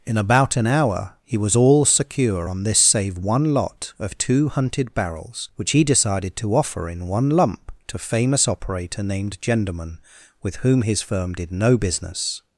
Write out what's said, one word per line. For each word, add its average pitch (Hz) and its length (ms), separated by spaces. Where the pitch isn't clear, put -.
In 110 120
about 117 400
an 113 100
hour 113 460
he - 140
was 104 180
all 135 300
secure 104 640
on 92 160
this 104 160
save 98 420
one 127 360
lot - 440
of - 200
two 139 300
hunted 131 460
barrels, 87 640
which - 160
he 151 140
decided 98 520
to 104 180
offer 87 340
in 85 200
one 117 220
lump 151 420
to - 100
famous 123 500
operator 92 540
named 98 380
Genderman 87 580
with 95 140
whom 127 260
his 107 180
firm 92 320
did 87 180
no 110 280
business. - 640